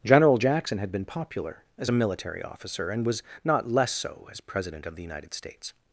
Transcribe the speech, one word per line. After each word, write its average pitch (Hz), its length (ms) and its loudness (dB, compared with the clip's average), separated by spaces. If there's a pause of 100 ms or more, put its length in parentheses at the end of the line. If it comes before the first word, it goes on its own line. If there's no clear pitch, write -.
General 139 340 8
Jackson 127 420 0
had 98 120 -4
been 98 140 -4
popular 95 580 -8 (140)
as 123 140 -2
a 120 100 4
military 90 420 -2
officer, - 480 -8
and 113 160 -2
was 117 160 0 (220)
not 151 240 2
less 123 240 2
so - 400 -8
as - 80 -16
President 85 480 -6
of 82 80 -8
the 87 80 -12
United 76 300 -12
States. - 400 -14 (200)